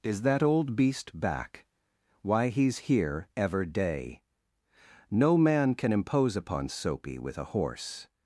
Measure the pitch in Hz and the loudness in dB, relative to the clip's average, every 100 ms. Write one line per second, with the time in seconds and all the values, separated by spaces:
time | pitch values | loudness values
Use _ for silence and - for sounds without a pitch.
0 | 110 101 127 139 151 156 139 113 131 135 | -2 0 2 2 4 2 2 2 2 2
1 | - 80 98 67 62 - _ _ _ _ | -10 -4 -2 -2 -6 -14 _ _ _ _
2 | _ _ 98 110 123 107 135 120 - 127 | _ _ 0 0 2 2 0 0 0 2
3 | 78 76 - - 98 95 87 101 92 73 | 2 -4 -6 -2 -2 0 -2 -2 -2 -2
4 | 62 60 _ _ _ _ _ _ - - | -8 -14 _ _ _ _ _ _ -20 -20
5 | _ 104 147 170 156 151 135 123 123 104 | _ 2 4 6 6 4 2 0 0 0
6 | 92 143 131 98 85 78 69 - 87 71 | 0 0 2 -2 -4 -4 -4 -4 -4 -4
7 | 69 64 65 67 69 107 71 58 - - | -6 -8 -8 -8 -6 -4 -4 -6 -12 -14
8 | - _ | -18 _